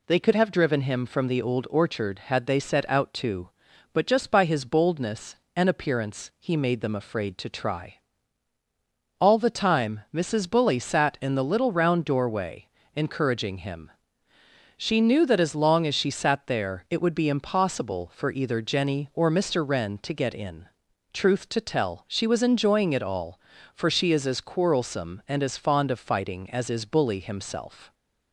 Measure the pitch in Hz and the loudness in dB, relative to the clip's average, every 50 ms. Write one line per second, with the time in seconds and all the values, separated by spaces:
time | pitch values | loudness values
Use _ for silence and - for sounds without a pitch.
0 | _ - 165 180 - 220 202 214 226 208 170 180 170 151 151 143 131 139 131 123 | _ 2 0 4 4 4 4 4 2 2 4 2 2 4 2 0 0 0 -2 -2
1 | 123 117 - 135 131 127 127 127 107 120 123 131 120 - - 151 170 160 - - | -4 -2 -2 -2 0 0 0 0 0 0 -2 -2 -4 0 0 0 0 0 0 -4
2 | 113 101 95 - - - 131 131 123 139 135 139 - - - 143 139 - 135 139 | -4 -4 -4 -8 -4 -2 -2 0 0 0 -2 -2 0 0 -2 -2 0 2 0 0
3 | 139 _ - - - 120 98 90 87 - _ _ _ _ _ - _ _ _ 160 | 0 _ -6 -4 -4 -2 -2 -4 -8 -12 _ _ _ _ _ -20 _ _ _ -2
4 | 160 - 254 269 - - - 202 190 156 165 143 131 120 156 156 165 180 175 147 | 0 2 0 0 0 2 4 4 4 4 0 -2 -2 0 2 4 4 4 2 0
5 | 127 107 107 - - - - _ _ _ _ 175 180 190 170 - - 156 131 120 | -4 -6 -6 -8 -12 -20 -20 _ _ _ _ 2 2 2 2 0 -2 -2 -2 -2
6 | 107 104 - - - - _ _ _ - 170 151 139 123 123 110 110 107 107 101 | -2 -4 -8 -12 -18 -18 _ _ _ -2 0 0 2 0 0 0 -2 -4 -4 -4
7 | - - - 117 104 101 92 - - 92 - - - 110 92 87 90 95 - _ | -6 -6 -4 -4 -4 -4 -6 -8 -12 -10 -10 -6 -4 -4 -4 -4 -10 -16 -20 _
8 | _ _ _ _ _ _ _ _ _ _ _ _ _ _ _ _ _ _ _ _ | _ _ _ _ _ _ _ _ _ _ _ _ _ _ _ _ _ _ _ _
9 | _ _ _ _ - 196 220 226 233 233 - - 202 190 170 135 117 107 107 107 | _ _ _ _ 6 6 6 6 4 -2 -2 0 2 2 4 4 2 0 -4 -8
10 | - _ - 156 180 - - 220 190 175 - 240 254 220 135 123 - - - 160 | -10 _ -4 -4 -2 0 -2 -2 -2 2 2 2 4 4 2 0 -2 0 2 2
11 | 151 143 - - - 135 135 135 131 139 185 233 262 247 185 170 160 170 175 175 | 2 2 0 -2 -4 -2 0 0 0 0 0 0 0 0 2 2 4 4 2 2
12 | 156 - 139 127 127 120 107 104 92 82 - - _ _ _ _ _ _ _ 147 | 0 0 0 0 0 0 -2 -4 -4 -6 -10 -14 _ _ _ _ _ _ _ -4
13 | 156 151 - - 160 135 123 110 - 101 95 95 85 101 87 82 78 - _ _ | -4 -4 -2 -2 0 0 0 -2 -4 -6 -6 -8 -8 -10 -10 -10 -14 -20 _ _
14 | _ _ _ _ _ _ _ _ _ _ _ _ _ _ _ _ - - 220 220 | _ _ _ _ _ _ _ _ _ _ _ _ _ _ _ _ -4 0 2 4
15 | 226 226 254 311 339 254 233 185 170 147 - 151 151 156 160 165 165 151 139 - | 4 6 6 4 4 4 4 4 2 0 0 2 4 4 4 4 2 0 -2 -2
16 | - 143 - - - 151 143 - _ - 127 110 101 95 95 90 - _ 175 160 | -2 -4 -4 0 0 0 0 0 _ -4 -2 -2 -2 -4 -6 -8 -6 _ -4 -2
17 | 170 175 156 170 160 147 139 143 - - - 185 190 185 - - 147 107 98 90 | 0 -2 0 0 0 0 0 -2 -4 -2 0 0 0 0 0 -6 -6 -4 -4 -6
18 | 87 - _ - - 139 - 135 135 113 120 113 110 - - 139 139 139 139 139 | -6 -10 _ -4 -4 -4 -2 -2 -2 -2 -2 -2 -2 -2 -2 0 0 0 -2 -4
19 | 143 - _ - 165 165 156 185 202 - - 180 151 135 143 127 113 101 101 101 | -6 -6 _ 0 0 2 2 0 0 0 -2 -4 -2 0 0 0 0 -2 -4 -8
20 | - - 160 143 135 117 - - 107 92 82 80 90 - _ _ _ _ _ _ | -8 -10 -4 -4 -4 -4 -4 -6 -10 -10 -12 -14 -18 -20 _ _ _ _ _ _
21 | _ _ - - - 190 196 185 - _ - 226 - - - 139 104 92 85 - | _ _ -8 0 2 2 2 2 -2 _ -6 -6 -4 -2 -2 -2 -2 -2 -4 -10
22 | _ _ - - 226 220 240 214 247 247 247 220 - 202 202 214 202 175 139 123 | _ _ -4 -2 0 2 2 2 4 2 2 4 4 2 4 4 2 2 0 0
23 | 104 95 95 92 85 85 - _ _ _ - - - - _ - - 165 - - | -2 -2 -4 -4 -4 -6 -12 _ _ _ -20 -20 -20 -20 _ -2 -2 0 0 2
24 | 190 175 160 147 135 135 127 - - - - 185 175 175 151 127 117 - - 107 | 2 2 2 2 2 -2 -4 -4 -8 -6 -2 0 2 2 2 2 0 -2 -8 -8
25 | 85 82 87 98 _ - 143 143 139 131 - - - 156 143 143 143 131 127 - | -8 -8 -12 -14 _ -6 -2 -2 -2 -2 -4 -4 0 2 2 2 2 0 -2 -4
26 | - - 117 101 98 - 92 90 95 - - 123 120 - 120 117 107 104 - 156 | -2 -2 -2 -2 -2 -4 -8 -8 -10 -6 -6 -6 -2 -2 -4 -4 -4 0 2 2
27 | 147 120 101 95 87 - 101 98 - - - 73 - - - - - - _ _ | 2 2 0 -4 -4 -6 -8 -8 -8 -8 -10 -10 -10 -12 -18 -20 -20 -20 _ _
28 | _ _ _ _ _ _ | _ _ _ _ _ _